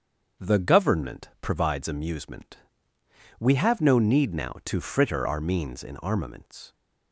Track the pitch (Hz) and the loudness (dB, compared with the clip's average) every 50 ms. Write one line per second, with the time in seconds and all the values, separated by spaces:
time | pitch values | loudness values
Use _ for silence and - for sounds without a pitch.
0 | _ _ _ _ _ _ _ _ 98 90 107 98 90 90 156 202 190 160 95 80 | _ _ _ _ _ _ _ _ 0 2 2 2 4 4 4 4 6 4 2 2
1 | 69 64 55 - - - _ _ - - 90 76 82 78 71 69 - 82 76 73 | 0 -4 -8 -12 -16 -20 _ _ -4 -4 0 0 0 0 0 -2 -4 -6 -4 -4
2 | 78 82 82 73 - - 64 52 - _ - - _ _ _ _ _ _ _ _ | -4 -4 -4 -6 -8 -10 -12 -14 -14 _ -20 -20 _ _ _ _ _ _ _ _
3 | _ _ _ _ - - - - 113 127 139 131 165 220 240 - 156 143 131 120 | _ _ _ _ -20 -20 -12 0 2 2 2 4 4 2 2 4 4 4 4 6
4 | 110 104 123 147 147 107 85 78 64 60 - - _ - - 90 - - - - | 4 4 4 2 2 0 -2 -4 -4 -6 -10 -12 _ -4 -4 -4 -4 -2 0 0
5 | 143 - 80 69 60 57 76 76 78 85 95 87 76 67 62 - - - 69 - | 0 0 0 -4 -2 -2 -2 -2 -2 0 0 0 -2 -4 -8 -12 -12 -14 -14 -8
6 | - 92 107 98 73 60 57 50 - _ - - - - _ _ _ _ _ _ | -4 -2 -2 -2 -2 -4 -10 -16 -20 _ -20 -20 -20 -20 _ _ _ _ _ _
7 | _ _ | _ _